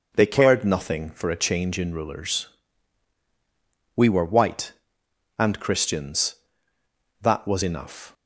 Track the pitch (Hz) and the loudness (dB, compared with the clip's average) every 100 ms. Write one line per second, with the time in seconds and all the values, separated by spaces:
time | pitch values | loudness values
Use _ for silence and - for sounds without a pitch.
0 | _ - 104 - 135 123 101 92 - 78 | _ 2 2 6 6 6 2 0 -2 -6
1 | 80 - 87 87 - 87 90 90 87 82 | -6 -6 -4 -2 -2 -2 -2 -4 -4 -6
2 | 76 71 82 - - _ _ _ _ _ | -8 -10 -8 -8 -8 _ _ _ _ _
3 | _ _ _ _ _ _ _ _ _ - | _ _ _ _ _ _ _ _ _ 2
4 | 120 95 85 113 104 - - _ _ _ | 4 4 2 2 2 -2 -12 _ _ _
5 | _ _ _ - 110 98 - 95 - 80 | _ _ _ -2 0 0 -2 -2 -2 -6
6 | 71 80 - - _ _ _ _ _ _ | -6 -6 -6 -8 _ _ _ _ _ _
7 | _ _ 110 107 - 95 92 80 - - | _ _ 0 0 0 -2 -2 -4 -10 -18
8 | - _ | -20 _